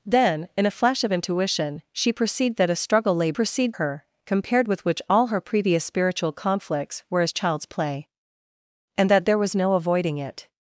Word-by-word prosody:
Then, 200 -8 +2
in 200 - +3
a 205 - +2
flash 245 +6 +1
of 235 - -1
intuition, 175 -4 -1
she 235 - 0
perceived 230 +2 0
that 185 -2 +3
a 175 - +1
struggle 215 +1 +2
lay 165 -1 +1
perceived 230 - 0
her, 150 -6 -5 0.2
compared 225 +5 +1
with 195 -3 -3
which 170 - 0
all 225 +6 +5
her 205 -4 -1
previous 185 -5 +1
spiritual 180 -3 -1
conflicts 190 -4 -4
were 180 -1 +1
as 170 - +1
child's 165 -6 -2
play; 150 -3 -5 0.9
and 195 0 +3
that 195 -3 +5
there 210 0 +4
was 205 -1 0
no 190 0 +2
avoiding 175 -3 0
it. 140 -2 -10
190 Hz, 185 wpm, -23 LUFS, 170-210 Hz, 0.9 s, all